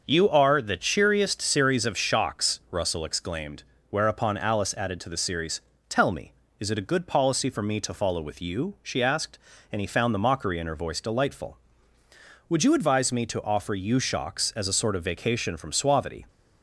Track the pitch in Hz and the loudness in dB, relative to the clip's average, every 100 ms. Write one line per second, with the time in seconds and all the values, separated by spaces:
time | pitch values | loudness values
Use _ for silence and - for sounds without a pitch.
0 | - 156 196 147 139 147 107 90 - - | 2 4 6 6 6 4 0 -2 0 2
1 | 208 208 196 - - 147 135 127 95 92 | 2 2 0 -2 0 2 4 2 0 -2
2 | - 117 80 - - - _ 87 80 87 | 0 2 0 -2 -4 -4 _ -4 -2 -4
3 | 78 - 98 80 73 73 - _ _ 101 | -4 -6 -4 -6 -6 -12 -18 _ _ 2
4 | 107 107 113 104 107 110 98 - 95 90 | 2 2 0 0 0 0 0 -2 -6 -6
5 | - 82 - 85 82 - _ _ _ - | -8 -6 -4 -4 -4 -8 _ _ _ 2
6 | 165 80 50 _ _ _ 104 107 95 175 | 2 0 -10 _ _ _ -4 -4 0 -2
7 | 175 151 135 127 131 113 104 107 - 92 | 0 2 2 2 -2 -2 -2 -2 -6 -2
8 | 98 85 73 - 87 95 180 - - 135 | 0 0 -6 -8 -6 -4 -6 -8 -6 0
9 | 123 156 - - - - _ 104 98 131 | 0 0 -6 -14 -20 -20 _ -6 -2 2
10 | 120 104 117 135 101 85 82 78 82 80 | 2 2 2 0 -2 -4 -6 -6 -6 -4
11 | 113 113 139 - 78 - _ _ _ _ | -4 -2 -2 -4 -12 -14 _ _ _ _
12 | _ - - - _ 170 247 320 156 131 | _ -20 -20 -20 _ 2 4 4 4 2
13 | 127 123 117 113 - 104 - 101 98 127 | 2 0 -2 -4 0 0 0 -4 2 0
14 | - 82 73 - - 113 95 95 113 95 | 2 -2 -4 -4 -4 -2 -2 0 0 0
15 | 87 85 117 117 - 85 78 - 139 139 | -2 -2 -2 0 -2 -6 -4 0 2 2
16 | 90 55 - _ _ _ | 0 -12 -18 _ _ _